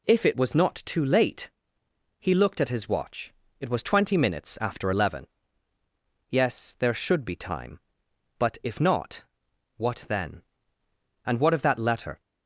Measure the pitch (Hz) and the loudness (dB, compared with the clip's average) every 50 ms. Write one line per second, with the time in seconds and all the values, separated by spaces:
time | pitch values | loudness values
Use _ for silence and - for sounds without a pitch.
0 | _ - 226 226 - 156 - 123 127 - - 151 185 - - - - - - 170 | _ 4 2 4 4 0 2 2 0 2 2 2 2 2 0 -2 -4 -2 -2 0
1 | 147 135 151 226 226 113 - - - - _ _ _ _ _ _ _ _ _ _ | 0 2 4 4 2 2 -2 -6 -8 -8 _ _ _ _ _ _ _ _ _ _
2 | _ _ _ _ - 131 180 180 202 196 - - 147 - 123 113 - - 104 80 | _ _ _ _ 0 2 4 4 2 2 2 -2 -2 -2 -2 -6 -2 -2 -2 -2
3 | - - - - - - _ _ _ _ _ _ - 117 123 117 - - - 202 | -2 -6 -14 -16 -16 -16 _ _ _ _ _ _ -6 -4 -4 -2 0 2 2 2
4 | 202 - 208 175 135 101 82 73 - - - - 110 107 - - - 95 95 101 | 4 4 2 2 2 0 0 -2 -4 -4 -2 -2 -4 -6 -4 -2 -2 0 2 2
5 | 104 95 78 67 - _ _ _ _ _ _ _ _ _ _ _ _ _ _ _ | 2 0 0 -6 -14 _ _ _ _ _ _ _ _ _ _ _ _ _ _ _
6 | _ _ _ _ _ _ - 127 131 123 - - - - - _ 123 123 117 - | _ _ _ _ _ _ 0 0 2 2 2 0 0 -2 -2 _ 0 0 0 -2
7 | - - 185 160 117 92 87 _ - - 87 67 62 58 73 - _ _ _ _ | 0 0 0 0 0 -6 -8 _ -6 -8 -8 -8 -8 -14 -16 -18 _ _ _ _
8 | _ _ _ _ _ _ _ _ 120 117 - - - 120 104 - 147 185 165 90 | _ _ _ _ _ _ _ _ -2 -2 -2 -4 -10 -10 -2 0 2 2 2 0
9 | - - - - _ _ _ _ _ _ _ _ _ _ _ - 110 120 117 - | -2 -6 -12 -12 _ _ _ _ _ _ _ _ _ _ _ -4 -4 -4 -4 -4
10 | - - 107 98 87 71 78 80 _ _ _ _ _ _ _ _ _ _ _ _ | -6 -4 -4 -4 -4 -8 -10 -16 _ _ _ _ _ _ _ _ _ _ _ _
11 | _ _ _ _ _ - 123 117 139 160 165 143 135 147 131 - 113 117 117 - | _ _ _ _ _ -4 0 2 2 2 2 2 0 0 0 2 0 -2 -2 -2
12 | - - 69 _ _ _ _ _ _ | -4 -12 -12 _ _ _ _ _ _